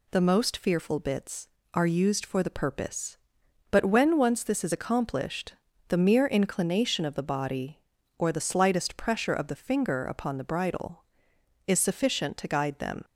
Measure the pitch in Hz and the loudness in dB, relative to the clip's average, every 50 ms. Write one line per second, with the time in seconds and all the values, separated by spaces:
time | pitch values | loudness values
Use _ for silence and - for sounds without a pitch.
0 | _ _ - 185 180 180 185 208 247 - - - - 214 175 160 - - 156 147 | _ _ 2 2 4 4 4 4 2 0 -6 -2 -2 0 0 0 -2 -4 -4 -4
1 | - 139 135 - - - - - - _ _ _ _ _ - 175 170 170 170 170 | -2 -4 -6 -6 -8 -10 -14 -14 -14 _ _ _ _ _ 0 2 2 2 4 4
2 | 185 202 208 - - - - 190 180 180 _ - - 139 - - - - - - | 2 2 2 0 -4 -2 -2 -2 -2 -2 _ -2 -4 -2 -2 -4 -6 -6 -6 -8
3 | - - - _ _ _ _ _ _ _ _ _ _ _ - 196 196 196 202 240 | -10 -10 -14 _ _ _ _ _ _ _ _ _ _ _ 2 4 4 6 4 6
4 | 277 311 339 302 254 240 240 233 - - 208 - - 165 - - - - 233 247 | 6 6 4 4 4 2 2 0 -2 -4 -4 -2 -2 -4 -4 -4 -2 -2 0 0
5 | 233 - - 131 - - - - - - - _ _ _ _ _ _ _ 185 175 | 0 -2 -4 -6 -4 -6 -8 -10 -12 -14 -18 _ _ _ _ _ _ _ 2 4
6 | 180 196 220 254 277 277 - 208 202 196 - - 175 165 175 208 247 - - - | 6 6 6 4 4 4 2 0 0 0 -2 -4 -2 0 0 0 0 0 -2 -2
7 | 160 147 147 - 139 - 139 135 135 131 131 131 127 139 - _ _ _ _ _ | -2 -4 -4 -4 -4 -4 -4 -4 -4 -4 -4 -6 -6 -8 -12 _ _ _ _ _
8 | _ _ _ _ 170 165 160 160 - - - 185 185 190 185 175 - - - - | _ _ _ _ -2 0 0 -2 -4 0 2 4 4 4 4 2 -2 -4 -8 -6
9 | - - 226 - - - 156 - 147 147 143 - - - 262 277 262 196 139 127 | -2 -2 -2 -2 0 -2 -2 -2 -2 -6 -8 -10 -4 -2 0 0 2 0 0 -2
10 | 131 - - - - 151 139 135 131 - 160 170 185 180 - - - - 170 _ | -2 -6 -8 -6 -6 -6 -6 -6 -6 -4 -4 -2 -2 -2 -4 -4 -8 -10 -12 _
11 | _ _ _ _ _ _ _ _ _ _ _ _ _ - 185 - - 202 185 - | _ _ _ _ _ _ _ _ _ _ _ _ _ 0 2 2 2 0 0 0
12 | 269 262 - - 160 147 - - - - 160 143 147 147 139 _ - 50 50 - | 0 0 0 0 -4 -4 -4 -8 -6 -2 0 0 0 -2 -4 _ -8 -6 -6 -8
13 | - _ _ | -12 _ _